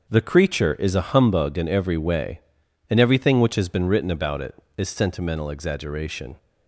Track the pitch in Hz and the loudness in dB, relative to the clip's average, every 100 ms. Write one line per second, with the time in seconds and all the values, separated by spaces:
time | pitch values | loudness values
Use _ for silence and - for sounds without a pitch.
0 | _ 110 - 175 190 - 82 - 95 92 | _ 0 4 4 4 2 0 0 0 0
1 | - 135 123 90 73 76 82 98 90 82 | 2 4 4 4 0 -2 -2 -2 0 -2
2 | 80 82 50 - _ _ _ _ _ 113 | 0 -2 -4 -10 _ _ _ _ _ 2
3 | 120 131 147 131 117 - 90 92 90 104 | 4 4 4 4 2 0 -2 -2 0 0
4 | 87 80 73 71 67 - _ - 92 - | -2 -4 -4 -6 -8 -12 _ -8 -8 -2
5 | 98 - 87 80 73 73 80 73 73 76 | -4 -2 -4 -4 -6 -8 -8 -8 -8 -8
6 | 78 - 64 - _ _ | -8 -10 -14 -16 _ _